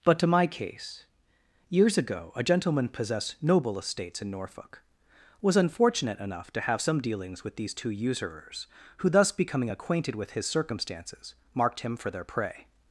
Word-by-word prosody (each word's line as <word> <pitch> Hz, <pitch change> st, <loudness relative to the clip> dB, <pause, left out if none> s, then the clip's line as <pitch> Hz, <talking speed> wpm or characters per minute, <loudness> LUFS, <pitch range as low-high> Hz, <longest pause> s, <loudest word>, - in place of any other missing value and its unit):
"But 170 Hz, -1 st, +7 dB
to 175 Hz, -, +4 dB
my 175 Hz, +1 st, +6 dB
case. 430 Hz, -, -9 dB, 0.6 s
Years 200 Hz, +3 st, +6 dB
ago, 85 Hz, -, -2 dB
a 120 Hz, -, -1 dB
gentleman 170 Hz, -4 st, +3 dB
possessed 115 Hz, -2 st, -4 dB
noble 165 Hz, -, +3 dB
estates 90 Hz, 0 st, -6 dB
in 100 Hz, -, -6 dB
Norfolk, 95 Hz, -1 st, -11 dB, 0.6 s
was 195 Hz, -1 st, +4 dB
unfortunate 195 Hz, -, +4 dB
enough 100 Hz, -4 st, -9 dB
to -, -, -3 dB
have -, -, +1 dB
some 155 Hz, -2 st, +2 dB
dealings 95 Hz, -7 st, -6 dB
with -, -, -9 dB
these 105 Hz, -3 st, -5 dB
two 120 Hz, -, -5 dB
usurers, 105 Hz, -, -5 dB, 0.3 s
who 185 Hz, -, +2 dB
thus 200 Hz, +2 st, +7 dB
becoming 140 Hz, -, -1 dB
acquainted 165 Hz, -, -2 dB
with 105 Hz, -2 st, -7 dB
his -, -, -4 dB
circumstances, 155 Hz, -9 st, -4 dB, 0.2 s
marked -, -, +1 dB
him 120 Hz, 0 st, -4 dB
for -, -, -5 dB
their -, -, -9 dB
prey. -, -, -5 dB
130 Hz, 165 wpm, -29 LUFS, -, 0.6 s, But